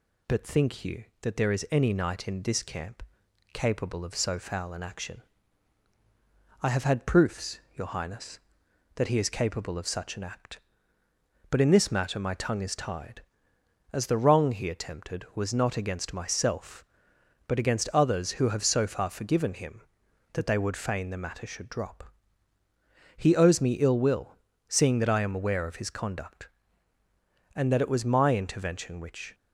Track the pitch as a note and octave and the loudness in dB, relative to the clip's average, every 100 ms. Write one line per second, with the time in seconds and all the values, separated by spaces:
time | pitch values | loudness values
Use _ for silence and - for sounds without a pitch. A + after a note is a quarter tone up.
0 | _ _ - A#2+ - D3+ C#3 - - F2 | _ _ -2 -2 2 2 2 -2 -8 -10
1 | - _ A#2+ G#2 G#2+ G2+ - D3+ B2+ G2 | -14 _ -6 0 2 2 0 2 2 2
2 | F2 F2+ - F#2+ F#2+ A2+ - - D#2 - | -2 -4 -6 -4 -2 -2 -4 -10 -10 -14
3 | - _ _ _ _ - A#2+ G#2 F#2 F2 | -18 _ _ _ _ -2 -2 -2 -6 -6
4 | F2 - - F2+ - G2 F2 F2 F2+ - | -8 -4 -4 -4 -4 -6 -6 -8 -10 -10
5 | - E2+ _ _ _ _ _ _ _ _ | -12 -14 _ _ _ _ _ _ _ _
6 | _ _ _ _ _ - C3+ B2+ C#3 B2+ | _ _ _ _ _ -4 0 0 2 0
7 | - F3 D3 - - - _ - F2+ F#2+ | 4 6 6 0 -12 -12 _ -10 -6 -4
8 | E2+ G#2 - - _ _ _ _ _ - | -6 -8 -14 -18 _ _ _ _ _ -4
9 | A#2+ A#2 G2+ - A#2 A2 G2+ F2 E2+ - | 0 0 0 0 -2 -2 -6 -6 -4 -6
10 | - - F2+ - - - _ _ _ _ | -8 -10 -12 -14 -16 -20 _ _ _ _
11 | _ _ _ _ _ C3 C#3 G3 - G2 | _ _ _ _ _ 2 6 6 6 0
12 | F#2 A2 G2 F#2 - G#2+ F#2+ - - E2+ | -2 -4 -4 -4 -4 -4 -4 -6 -8 -8
13 | - - - _ _ _ _ _ _ C#3+ | -10 -18 -20 _ _ _ _ _ _ -6
14 | - A#2 C3 D#3 D3 G#2 F#2 E2 - D#2 | 0 4 6 6 6 0 -6 -6 -10 -12
15 | - F2+ - - G2+ B2 B2 A#2 G2+ F2 | -10 -10 -8 -6 -2 2 2 0 -4 -6
16 | - F#2 F2 - B2 E2 - - _ _ | -6 -8 -4 0 0 -2 -10 -20 _ _
17 | _ _ _ _ - B2 B2 A2+ - D3+ | _ _ _ _ -4 0 2 0 2 2
18 | C#3+ F#2 F2+ - B2 A2 - B2 G#2+ - | 4 2 -2 0 0 2 0 2 0 -2
19 | F#2 - G#2+ E3 C#3 F2 D#2+ - _ _ | -4 -4 0 0 0 -4 -12 -14 _ _
20 | _ _ _ - - G#2 G2 F#2 - G2+ | _ _ _ -6 0 2 0 -2 -4 -4
21 | F#2 F#2 F2 - - - F2+ - G2 - | -4 -6 -8 -10 -14 -14 -10 -8 -8 -12
22 | - _ _ _ _ _ _ _ _ _ | -20 _ _ _ _ _ _ _ _ _
23 | - - D3+ E3+ F3 E3+ C3 B2 C3+ B2 | -20 2 4 8 8 6 2 4 4 4
24 | C3 A2 - - _ _ _ - C#3+ B2 | 2 2 -4 -18 _ _ _ 2 4 4
25 | A2+ G#2+ G2+ F#2+ G2+ F#2+ E2+ - G2+ - | 4 2 0 -2 0 0 -2 -6 -10 -6
26 | G#2+ F2 - _ - _ _ _ _ _ | -6 -6 -10 _ -20 _ _ _ _ _
27 | _ _ _ _ _ - C3 B2+ C3+ B2+ | _ _ _ _ _ -2 2 2 2 0
28 | A#2 B2+ C#3+ A2+ F#2+ - F#2+ E2+ - F2 | 2 4 4 2 -2 -6 -6 -6 -10 -12
29 | E2 - - - _ | -12 -12 -16 -18 _